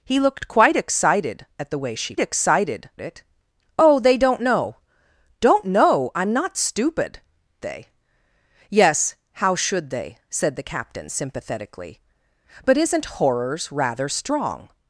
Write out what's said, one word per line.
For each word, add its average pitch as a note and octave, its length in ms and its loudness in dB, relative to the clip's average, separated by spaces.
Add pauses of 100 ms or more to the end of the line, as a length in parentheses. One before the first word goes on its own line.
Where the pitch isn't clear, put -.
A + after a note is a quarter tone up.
He C4 160 0
looked C4+ 280 0
quite B3 280 4
excited D#3+ 680 0 (140)
at D3 100 -8
the D3+ 80 -4
way C3+ 160 -4
she - 260 -8
excited E3+ 720 -2 (120)
it. C#3+ 240 -12 (520)
"Oh D4+ 220 6
they B3+ 180 4
don't B3+ 240 0
know!" F#3+ 360 -2 (640)
"Don't F4 240 4
know F#3+ 500 2
I'm F#3+ 180 -2
not D4+ 240 -4
stupid? - 640 -4 (420)
They?" D2 280 -12 (800)
"Yes, F#3 440 4 (180)
how F#3+ 220 0
should E3+ 360 -4
they?" A2 260 -8 (140)
said C#3+ 260 -2
the C#3 120 -12
Captain - 420 -10
sympathetically. A2 920 -10 (640)
"But C4 120 4
isn't D#4+ 420 -2
'horrors' C3 540 -2
rather C3+ 340 -2
strong?" C#3+ 600 -6 (200)